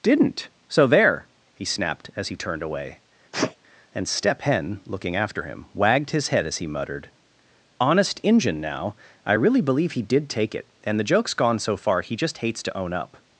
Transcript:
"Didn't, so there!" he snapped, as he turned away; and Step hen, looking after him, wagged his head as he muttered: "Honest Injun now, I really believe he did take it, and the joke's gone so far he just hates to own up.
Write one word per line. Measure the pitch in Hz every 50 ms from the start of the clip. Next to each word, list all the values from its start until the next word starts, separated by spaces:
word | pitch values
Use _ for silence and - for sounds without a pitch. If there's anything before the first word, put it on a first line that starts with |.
| -
"Didn't, | 208 285 294 160 - - - - - _ _ _
so | _ - 165 143
there!" | 120 135 190 220 151 85 71 - _ _ _ _ _ _
he | _ 101
snapped, | - - 104 92 80 73 _ - - _
as | 101 95 -
he | 95
turned | - - 92 82 78 82
away; | 78 76 71 71 67 - _ _ _ _ _ _ _ - - - - - _ _ _ _ _ _ _
and | _ 107 95
Step | - - - - 202 - -
hen, | - 139 135 95 71 85 104 101 _
looking | - 95 95 - 90 87
after | 98 107 101 - - 76
him, | 80 55 50 - - _
wagged | - 101 107 120 143 151 -
his | - 151 131
head | - 139 107 80
as | 78 -
he | - 87
muttered: | 78 76 71 71 - 71 71 - - _ _ _ _ _ _ _ _ _ _ _ _ _ _
"Honest | 123 135 165 196 190 - - -
Injun | - 196 226 233 147 107 82 76
now, | 78 76 71 135 87 104 - _ - - - _ _
I | -
really | 104 107 127 214 262 262
believe | 165 131 127 139 175 165
he | - 127
did | 104 101 127 143 151 143
take | - 117 110 107 -
it, | - - _ _ _ -
and | 107 107 107
the | 107 101
joke's | 160 214 233 -
gone | - - 131 117 117 107
so | - - 104 92
far | - - 95 90
he | 90 - 117 107
just | 160 160 - - -
hates | 117 113 - -
to | - - 98
own | 92 87
up. | 90 87 62 - - - _ _ _